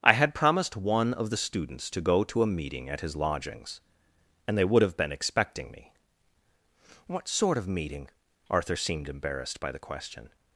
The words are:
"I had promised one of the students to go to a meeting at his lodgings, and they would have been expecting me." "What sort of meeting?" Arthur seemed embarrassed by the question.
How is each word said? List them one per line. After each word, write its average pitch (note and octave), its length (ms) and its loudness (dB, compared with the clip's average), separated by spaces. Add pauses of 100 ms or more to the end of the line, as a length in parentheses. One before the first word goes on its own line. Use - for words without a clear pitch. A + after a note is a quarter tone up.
"I A2+ 100 10
had D3 200 4
promised E3 420 2
one A2 380 2
of A2 160 -4
the G#2+ 80 -2
students - 540 -6
to F#2 100 -4
go F2+ 220 4
to - 180 0
a A2 60 4
meeting C2+ 420 -6
at C#2+ 120 -6
his D2+ 140 -6
lodgings, C#2+ 680 -4 (640)
and G#2+ 100 0
they F#2+ 80 6
would A2 160 6
have F#2+ 160 2
been D2+ 140 -2
expecting - 580 -4
me." - 240 -20 (1120)
"What F3+ 220 -8
sort F#3 320 2
of F#2 80 -6
meeting?" D2 420 -4 (400)
Arthur F2 280 2
seemed D2+ 320 -4
embarrassed C#2 500 -6
by C#2 120 -6
the C2 60 -10
question. - 540 -12 (240)